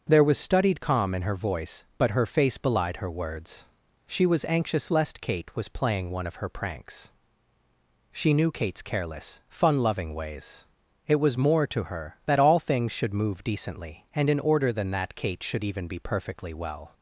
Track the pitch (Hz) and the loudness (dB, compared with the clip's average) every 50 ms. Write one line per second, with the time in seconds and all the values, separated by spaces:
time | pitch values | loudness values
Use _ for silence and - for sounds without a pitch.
0 | _ - 156 156 147 147 147 - - - 190 185 190 196 180 - - - 139 120 | _ 8 8 8 8 8 6 2 2 4 4 4 4 4 2 0 0 2 2 2
1 | 101 95 92 92 90 104 101 90 101 104 90 85 82 - - - - _ _ _ | 2 0 0 0 0 -2 -2 -2 -2 -2 -2 -2 -4 -6 -10 -12 -12 _ _ _
2 | 135 117 101 127 117 - - 156 143 131 - - - 135 120 98 87 87 90 - | 2 2 4 2 0 2 2 2 2 2 0 0 0 0 2 2 0 0 -4 -6
3 | 104 90 80 87 87 80 80 78 78 - - - - _ _ _ _ _ _ _ | -6 -6 -4 -4 -6 -6 -6 -8 -10 -12 -14 -14 -14 _ _ _ _ _ _ _
4 | _ - - - 185 175 170 151 - - 165 170 160 - - 151 - - 170 156 | _ -8 0 2 2 2 2 0 0 0 0 0 0 0 -2 -2 0 2 2 2
5 | 156 - - - - - 104 87 - - _ 127 107 - _ - 135 120 107 95 | 2 0 -4 -8 -4 -4 -4 -4 -6 -6 _ -6 -6 -6 _ -2 -2 0 0 -2
6 | 92 87 90 90 87 85 - - 107 90 _ - - 95 78 64 - - - - | -2 -4 -4 -4 -4 -6 -6 -6 -8 -8 _ -6 -6 -6 -8 -10 -12 -12 -12 -12
7 | - - _ _ _ _ _ _ _ _ _ _ _ _ _ _ _ _ _ _ | -12 -16 _ _ _ _ _ _ _ _ _ _ _ _ _ _ _ _ _ _
8 | _ _ _ - - 160 147 147 160 165 - - 127 98 - - - - - 101 | _ _ _ -2 0 2 2 4 2 0 0 -2 -4 -4 -4 -8 -8 -4 -4 -4
9 | 87 82 78 73 - - - - _ _ - - - 160 147 139 120 113 104 98 | -4 -6 -8 -8 -8 -8 -10 -10 _ _ -2 2 2 4 4 4 2 2 0 0
10 | 87 78 76 78 80 78 76 69 - - - - - _ _ _ _ _ _ _ | -4 -6 -6 -6 -8 -8 -8 -10 -10 -12 -12 -14 -16 _ _ _ _ _ _ _
11 | _ - 147 143 147 147 120 127 135 143 160 160 147 - - 120 90 - 92 85 | _ 0 2 4 4 2 2 2 2 4 4 2 2 0 -2 -4 -4 -4 -6 -8
12 | 78 76 - _ _ - 143 139 139 147 165 170 - - 143 123 120 113 - - | -8 -10 -14 _ _ 0 4 6 6 6 6 4 2 0 0 0 0 -2 -2 -2
13 | - 107 98 101 107 107 98 - - 117 107 - - - 85 80 82 80 76 - | -2 -2 0 0 0 0 -2 -4 -4 -4 -4 -4 -4 -8 -8 -10 -12 -14 -14 -18
14 | _ _ _ 147 143 139 147 143 139 151 156 151 139 127 110 107 98 95 95 95 | _ _ _ 0 2 2 2 2 2 2 2 2 2 0 0 0 -2 -2 -2 -2
15 | 92 - - - - 104 90 - - - - 110 104 101 92 98 90 82 87 87 | -4 -6 -6 -6 -4 -4 -4 -4 -6 -4 -4 -2 -2 -2 -4 -4 -6 -6 -8 -8
16 | _ - 110 95 - - 87 - - 85 80 78 85 80 78 76 76 - _ _ | _ -4 -4 -4 -4 -6 -10 -10 -10 -10 -8 -8 -8 -8 -8 -10 -14 -18 _ _